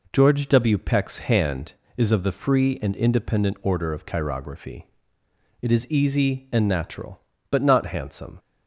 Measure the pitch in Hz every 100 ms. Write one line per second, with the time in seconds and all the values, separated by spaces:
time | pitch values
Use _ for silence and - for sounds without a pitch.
0 | _ - 135 143 139 131 117 101 - 113
1 | - - - 110 76 67 71 _ _ -
2 | 107 107 92 - - 135 131 131 101 -
3 | 117 117 - 107 101 95 98 87 82 76
4 | - 87 76 67 71 78 - 62 - _
5 | _ _ _ _ _ _ 120 117 - 147
6 | 139 139 135 131 - 117 104 90 78 -
7 | - 95 _ _ _ 139 143 131 92 82
8 | 69 - - - _ _